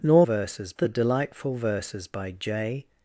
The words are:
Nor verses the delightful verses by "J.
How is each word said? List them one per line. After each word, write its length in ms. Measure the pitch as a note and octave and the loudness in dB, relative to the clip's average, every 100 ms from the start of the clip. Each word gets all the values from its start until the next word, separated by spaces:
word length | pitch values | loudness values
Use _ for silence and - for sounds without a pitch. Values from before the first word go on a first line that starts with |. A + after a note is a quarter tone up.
Nor 220 | D3+ E3 | 8 8
verses 520 | D3+ G#2+ G2 - F#2+ - | 8 2 -2 -8 -12 -4
the 100 | A#2 | -2
delightful 680 | A#2 A#2 C3 C#3+ - C#3 B2 | 0 2 0 -2 -6 -6 -2
verses 520 | A2+ G2+ - G2+ F2 | -2 -2 -6 -12 -10
by 240 | G2 F#2+ | -8 -8
"J. 540 | F#2 - G#2+ A2 C3+ - _ | -8 -6 -4 -4 -6 -12 _